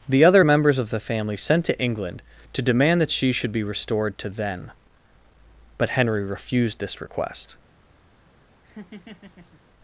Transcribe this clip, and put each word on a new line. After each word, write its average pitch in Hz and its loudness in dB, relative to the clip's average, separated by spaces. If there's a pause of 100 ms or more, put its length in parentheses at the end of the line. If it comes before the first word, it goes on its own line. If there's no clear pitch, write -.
The 135 6
other 185 8
members 147 4
of 110 -4
the 110 -2
family 107 -4
sent 160 0
to - -2
England 110 -4 (300)
to 127 -4
demand 135 4
that 156 0
she 131 0
should 113 -4
be 110 -2
restored 107 -4
to 110 -8
then, 101 -8 (1040)
but 117 -2
Henry 110 -2
refused 107 -4
this - -8
request. - -8 (2250)